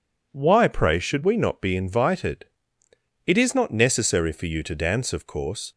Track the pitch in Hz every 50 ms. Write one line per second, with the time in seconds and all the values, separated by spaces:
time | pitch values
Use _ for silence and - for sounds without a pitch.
0 | _ _ _ _ _ _ - 139 139 160 196 233 220 - - - - 82 78 87
1 | - - - 143 143 190 233 220 139 90 - _ - 95 92 92 95 92 92 117
2 | 123 160 185 - - 82 69 _ - _ _ _ _ _ _ _ _ _ _ _
3 | _ _ _ _ _ - 175 226 254 240 - 262 240 - - 107 117 131 - -
4 | - - - 87 82 82 78 - - 82 80 80 76 - 85 76 82 82 98 123
5 | 127 - - 78 - - - 76 69 76 101 - - - _